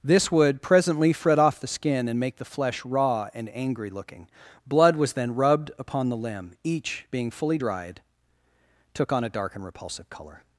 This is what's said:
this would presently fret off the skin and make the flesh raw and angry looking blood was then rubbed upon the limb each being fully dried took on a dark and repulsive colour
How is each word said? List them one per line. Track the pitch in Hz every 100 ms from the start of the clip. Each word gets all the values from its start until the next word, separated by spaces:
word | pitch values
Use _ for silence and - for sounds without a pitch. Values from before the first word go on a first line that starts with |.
this | 135 185 -
would | 160 147 139
presently | - 185 175 151 156
fret | 156 165 151
off | 151 -
the | 131
skin | - 156 135 120
and | 120
make | 127 -
the |
flesh | - - 131 120
raw | 123 131 135 113 98
and | 117 110
angry | 120 131 113 104
looking | 98 - 85 85 _ - -
blood | - 143 170
was | 156 147
then | - 120
rubbed | 120 135 151 147 -
upon | - 139 127
the | 117
limb | 113 101 90 -
each | 160 165 - - -
being | 127 117
fully | - 151 160
dried | 120 92 87 90 _ _ _ _ _ _ _ _ _
took | - 143
on | 131
a | 117
dark | 104 98
and | 107
repulsive | 95 - 92 - 85
colour | - 76 73 _